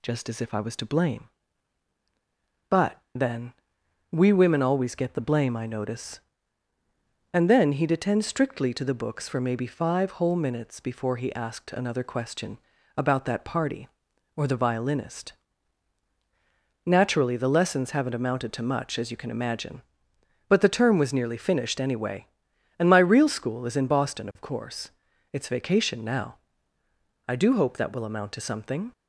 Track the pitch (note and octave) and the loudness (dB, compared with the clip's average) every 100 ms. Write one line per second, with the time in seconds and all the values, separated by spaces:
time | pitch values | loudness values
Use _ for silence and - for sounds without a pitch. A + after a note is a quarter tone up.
0 | - A#2+ - A#2 A#2 G#2 A2 - A2 D3+ | -6 -6 -8 -8 -6 -4 -6 -8 -2 0
1 | F3 A#2 - _ _ _ _ _ _ _ | 0 -2 -12 _ _ _ _ _ _ _
2 | _ _ _ _ _ _ _ F#3+ D3 - | _ _ _ _ _ _ _ 2 2 -4
3 | _ B2 B2+ A#2 A#2+ _ _ _ _ _ | _ -4 -2 -2 -10 _ _ _ _ _
4 | _ D#3+ G3 G3 F3+ D3 C3 C#3 B2 - | _ 4 6 6 6 4 2 2 0 -2
5 | B2+ - A2+ D3+ C3 A#2 A2+ A2 G#2 A#2 | -4 -4 0 2 2 -2 -4 -6 -6 -8
6 | - - _ _ _ _ _ _ _ _ | -12 -18 _ _ _ _ _ _ _ _
7 | _ _ _ F3 F3 B3 D3+ C#3+ D#3+ E3 | _ _ _ 0 6 6 4 2 0 0
8 | G3 G#3 G#3 - C4+ - B2+ A#2+ C3 A#2+ | 2 0 0 0 0 2 -2 0 -4 -2
9 | A2+ - - C3 B2+ B2 B2 - E3 F3+ | -4 -8 -6 -4 -2 -2 -6 -2 0 0
10 | F#3+ - E3+ F3 C#3+ A#2 A2+ - A#2+ - | -2 0 0 2 -2 -4 -10 -10 -10 -4
11 | C3 B2 B2+ - A2+ - - - B2 B2 | -4 -2 -4 -4 -8 -10 -12 -6 -4 -4
12 | B2 B2+ A#2+ - - - _ _ _ - | -4 -6 -6 -10 -10 -12 _ _ _ -2
13 | C#3+ C3+ - A2+ - E3+ D3+ - C3 _ | 0 0 0 -4 -2 -2 -2 -6 -14 _
14 | _ _ _ - C#3 B2+ A#2+ A2+ B2 D3 | _ _ _ -4 -2 2 2 0 0 -2
15 | - - - - _ _ _ _ _ _ | -4 -14 -18 -20 _ _ _ _ _ _
16 | _ _ _ _ _ _ _ _ - F3+ | _ _ _ _ _ _ _ _ 2 4
17 | G3+ D#3+ B2+ A#2+ C3 D#3 F3+ C#3+ B2+ D3 | 4 2 2 2 2 2 2 -2 -2 -2
18 | B2+ A#2+ B2+ C3 A#2 - A#2+ C3 - - | -4 -2 -2 -2 -6 -6 -4 -4 -4 -6
19 | A#2+ A#2+ A#2+ A#2 A#2+ A#2 - C3+ _ _ | -6 -8 -8 -4 -4 -4 -8 -14 _ _
20 | _ _ _ _ _ G3 G3 - A#3+ G3 | _ _ _ _ _ 4 4 4 4 4
21 | C3+ C3+ A#2+ A#2 - E3 A#2 - C3+ A#2+ | 2 0 -2 -4 0 0 -2 -4 -2 -2
22 | G#2 G2 - _ _ _ _ - F3 F#3 | -4 -6 -14 _ _ _ _ 2 6 8
23 | F3 A#3+ D4+ - A#2+ A2+ A#2+ C#3 C3 C#3+ | 8 6 6 2 -6 -4 -4 -2 2 2
24 | C#3 - G#2 - - A#2+ A2+ - - _ | 2 -4 -12 -12 -8 -8 -8 -14 -16 _
25 | _ _ _ C#3 - B2 - G3 - A#2+ | _ _ _ -10 -4 -6 0 0 0 -4
26 | A2 B2+ A2+ - _ _ _ _ _ _ | -4 -4 -4 -12 _ _ _ _ _ _
27 | _ _ - B2 G#3 B3+ C3 - - B2+ | _ _ -8 0 2 4 0 0 -4 -4
28 | A2 G#2+ G#2 - - A2 - C#3 A3+ _ | -6 -6 -8 -8 -8 -8 -6 -6 -6 _